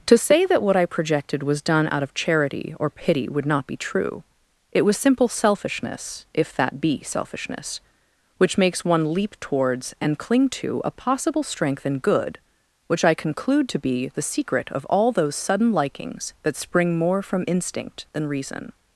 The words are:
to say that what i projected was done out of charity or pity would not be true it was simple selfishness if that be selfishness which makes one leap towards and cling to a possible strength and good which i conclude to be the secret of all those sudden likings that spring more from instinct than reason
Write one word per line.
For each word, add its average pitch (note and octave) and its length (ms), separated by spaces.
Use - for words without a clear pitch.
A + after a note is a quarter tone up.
to A#3 100
say D#4 280
that F4+ 180
what G3 120
i F3+ 100
projected D3+ 580
was C#3+ 180
done D#3 300
out D3 120
of C3+ 100
charity D3+ 680
or D3+ 100
pity - 400
would C#3+ 160
not C#3+ 220
be - 100
true - 460
it - 100
was G3+ 160
simple C4 300
selfishness - 1040
if - 220
that C#3 260
be D#3 220
selfishness - 760
which - 180
makes F#3 260
one D#3+ 300
leap G3+ 260
towards B2+ 600
and D3+ 160
cling C4 320
to - 340
a - 60
possible C#4 540
strength C#3 420
and C#3 160
good - 380
which - 180
i E3 80
conclude B3+ 560
to - 80
be B2+ 300
the D3+ 160
secret - 480
of C3 140
all A3 260
those D3+ 240
sudden G#3 360
likings - 680
that D#3 140
spring F3 420
more F3 240
from F#3 260
instinct - 680
than D3+ 120
reason C#3+ 480